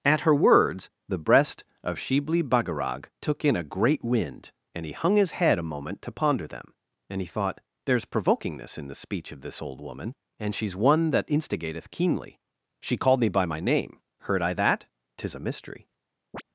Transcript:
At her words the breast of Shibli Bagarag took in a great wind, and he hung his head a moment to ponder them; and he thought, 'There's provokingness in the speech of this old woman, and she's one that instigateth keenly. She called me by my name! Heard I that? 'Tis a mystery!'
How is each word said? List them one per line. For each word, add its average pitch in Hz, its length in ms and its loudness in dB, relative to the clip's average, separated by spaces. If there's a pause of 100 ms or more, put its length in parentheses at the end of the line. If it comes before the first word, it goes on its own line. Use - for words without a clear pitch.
At 147 180 4
her 156 140 4
words 127 540 4 (180)
the 95 120 -2
breast 120 440 4 (200)
of 85 140 -4
Shibli 147 440 0
Bagarag 104 640 -2 (140)
took - 240 -4
in 135 100 4
a 85 100 -2
great 107 380 0
wind, 98 480 -2 (220)
and 82 120 -6
he 78 80 -6
hung 202 240 2
his 202 140 2
head 143 280 2
a 82 140 -4
moment 71 280 -8
to - 100 -8
ponder 127 360 0
them; - 260 -14 (340)
and 98 140 -4
he 90 60 -4
thought, 98 340 -4 (240)
'There's 123 200 2
provokingness 87 720 -2
in 71 80 -8
the 69 80 -10
speech - 360 -6
of 71 100 -14
this 69 200 -10
old 67 180 -8
woman, 71 360 -8 (240)
and 107 160 -4
she's 98 200 -4
one 151 360 4
that 113 180 0
instigateth 82 640 -2
keenly. 151 480 -2 (400)
She - 180 -4
called 131 220 4
me 117 100 4
by 95 160 2
my 80 140 -4
name! 107 400 -2 (220)
Heard 95 200 0
I 87 140 0
that? 107 320 0 (300)
'Tis - 180 -6
a 67 40 -10
mystery!' - 480 -8 (680)